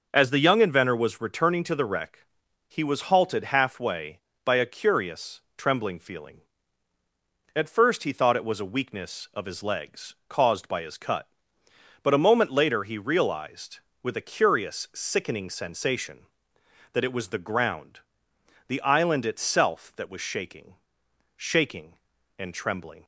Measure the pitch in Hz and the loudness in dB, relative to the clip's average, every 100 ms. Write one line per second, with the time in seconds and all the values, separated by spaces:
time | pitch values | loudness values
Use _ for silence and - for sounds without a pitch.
0 | _ 135 131 139 156 214 208 139 127 120 | _ 2 4 4 6 6 6 4 2 2
1 | 117 - 110 - 170 175 170 151 117 90 | 0 -2 -8 0 0 0 -2 -2 -2 -2
2 | 80 _ _ _ _ _ _ - 151 139 | -6 _ _ _ _ _ _ -6 -2 -4
3 | - 185 180 113 98 139 131 - 120 85 | 2 2 4 -2 0 2 2 0 -4 -4
4 | 78 - _ _ - 123 123 - 214 160 | -8 -16 _ _ 0 2 0 0 2 2
5 | 90 80 - - _ - 143 131 107 85 | -2 -8 -14 -18 _ -4 -2 0 -2 -8
6 | - 85 71 76 _ _ _ _ _ _ | -12 -14 -14 -20 _ _ _ _ _ _
7 | _ _ _ _ _ 151 156 - 240 - | _ _ _ _ _ -4 -2 4 4 4
8 | 143 131 123 120 113 101 95 123 131 104 | -4 2 4 4 0 -4 -2 -4 -4 -8
9 | 87 - - 104 95 85 101 92 73 - | -10 -12 -10 -10 -8 -6 -4 -4 -6 -16
10 | - - _ - 123 101 - 87 80 - | -18 -20 _ 2 4 4 -2 -6 -6 -10
11 | - 90 - _ _ _ _ _ - _ | -6 -6 -6 _ _ _ _ _ -20 _
12 | 143 139 175 233 208 131 156 113 98 110 | 2 6 6 6 4 2 2 0 -2 -6
13 | 101 170 120 78 76 - - - _ _ | -2 0 0 -2 -8 -16 -18 -20 _ _
14 | 123 107 - - 214 143 90 - - - | -6 -6 -10 2 2 2 -2 -10 -12 -10
15 | - 196 170 113 92 - 90 85 139 127 | -4 -2 -2 -6 -6 -8 -10 -4 -4 -2
16 | - 67 _ _ _ _ _ _ _ 123 | -6 -14 _ _ _ _ _ _ _ -2
17 | 123 123 - 107 85 113 120 82 67 - | -2 -4 -4 -8 -2 0 0 -4 -14 -20
18 | _ _ _ _ _ _ _ 131 139 147 | _ _ _ _ _ _ _ -4 2 2
19 | 170 147 113 - - - 110 80 - - | 2 0 -2 -4 0 2 2 0 -14 -12
20 | 87 92 - 107 90 - 73 90 _ _ | -10 -8 -8 -6 -8 -14 -20 -20 _ _
21 | _ _ _ _ - 170 143 87 78 85 | _ _ _ _ 0 0 0 -6 -18 _
22 | _ _ _ - 95 85 113 95 82 82 | _ _ _ -12 -10 -6 -4 -4 -8 -18